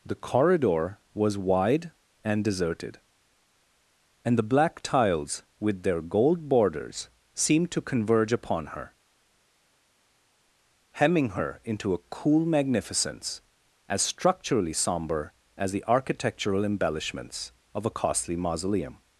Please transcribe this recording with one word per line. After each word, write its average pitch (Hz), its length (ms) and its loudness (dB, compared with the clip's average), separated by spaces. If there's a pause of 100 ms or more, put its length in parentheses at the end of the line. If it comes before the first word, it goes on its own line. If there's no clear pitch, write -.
The 104 100 -4
corridor 120 840 2 (140)
was 104 240 0
wide 101 540 2 (320)
and 107 200 0
deserted 90 560 -2 (1200)
and 120 140 2
the 113 60 2
black 135 380 2
tiles 90 640 0 (160)
with 104 240 -2
their 90 180 0
gold 127 460 2
borders 90 640 0 (240)
seemed 165 380 2
to 156 100 -4
converge 110 500 0
upon 87 360 -2
her, 69 260 -10 (2000)
hemming 151 380 2
her 82 320 -6
into 107 300 -4
a 87 60 -2 (100)
cool 156 360 2
magnificence 131 960 -2 (460)
as 98 140 -2
structurally 113 720 0
somber 80 600 -2 (240)
as 98 160 -4
the 98 160 -4
architectural 110 800 0
embellishments 78 880 -4 (220)
of 104 100 -8
a 110 60 0
costly - 460 -2
mausoleum. 87 600 -4 (220)